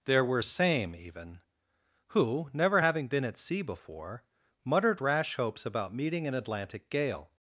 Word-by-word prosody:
There 130 Hz, -1 st, +5 dB
were 125 Hz, -1 st, +1 dB
same 130 Hz, -, +2 dB
even, 85 Hz, 0 st, -16 dB, 0.7 s
who, 140 Hz, +6 st, +1 dB
never 190 Hz, +6 st, +5 dB
having 160 Hz, -5 st, +3 dB
been 140 Hz, 0 st, 0 dB
at 115 Hz, -, -6 dB
sea 180 Hz, +4 st, -3 dB
before, -, -, -11 dB, 0.4 s
muttered 225 Hz, -9 st, +3 dB
rash 150 Hz, +3 st, +1 dB
hopes 115 Hz, -4 st, -3 dB
about 105 Hz, -4 st, -4 dB
meeting 155 Hz, +5 st, -2 dB
an 135 Hz, -, -3 dB
Atlantic 105 Hz, -7 st, -6 dB
gale. 145 Hz, -7 st, -2 dB
135 Hz, 150 wpm, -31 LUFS, 110-160 Hz, 0.7 s, There